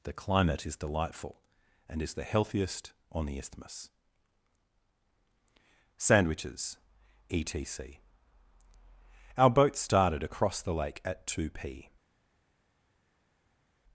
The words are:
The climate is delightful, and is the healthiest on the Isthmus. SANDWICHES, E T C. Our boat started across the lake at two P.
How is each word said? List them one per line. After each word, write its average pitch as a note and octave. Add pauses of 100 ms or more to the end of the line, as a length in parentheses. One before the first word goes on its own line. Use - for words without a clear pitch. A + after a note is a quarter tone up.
The -
climate F#2
is D2+
delightful, D#2 (520)
and E2
is D#2
the C#2+
healthiest - (180)
on D#2+
the C#2
Isthmus. - (2000)
SANDWICHES, D#2+ (520)
E E2+
T D2+
C. C2 (1400)
Our C3
boat C#3
started F2+
across -
the F2
lake D2+
at -
two D#2+
P. C2+ (2000)